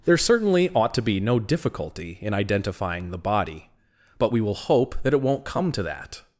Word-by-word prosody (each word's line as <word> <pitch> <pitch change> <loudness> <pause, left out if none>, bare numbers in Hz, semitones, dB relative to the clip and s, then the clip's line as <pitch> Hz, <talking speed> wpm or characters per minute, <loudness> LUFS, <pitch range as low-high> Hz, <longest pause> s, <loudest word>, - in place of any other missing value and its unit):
There 170 0 +6
certainly 195 -4 +4
ought 115 -3 +2
to - - +2
be 105 -4 0
no 120 +5 +2
difficulty 110 - -4
in 105 0 -5
identifying 100 -3 -2
the 90 - -8
body. 90 -4 -2 0.5
But - - +2
we 115 -1 +2
will 105 -1 -1
hope 125 - +1
that 130 +2 +1
it 140 - +4
won't 135 +1 0
come 170 -1 -1
to 100 -7 -3
that. 85 - -10
110 Hz, 195 wpm, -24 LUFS, 95-140 Hz, 0.5 s, There